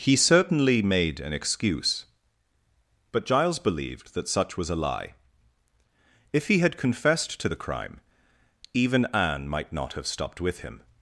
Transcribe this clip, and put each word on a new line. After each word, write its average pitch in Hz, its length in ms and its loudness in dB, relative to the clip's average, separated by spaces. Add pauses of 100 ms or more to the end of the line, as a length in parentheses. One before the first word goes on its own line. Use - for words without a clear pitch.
He 135 140 6
certainly 151 640 4
made 90 380 2
an 71 120 -8
excuse, - 720 -4 (1040)
but - 120 0
Giles 156 360 0
believed 71 560 -4
that 87 120 -6
such - 300 -2
was 87 140 -6
a 87 40 -2
lie. 64 380 -4 (1200)
If 147 160 0
he 196 120 4
had 170 180 2
confessed 147 640 0
to 98 80 0
the 85 80 -2
crime, 53 440 -8 (720)
even 123 380 2
Anne 76 360 -2
might 73 260 -4
not 67 200 -4
have 69 120 -8
stopped - 340 -8
with 87 200 -2
him. 58 240 -14 (180)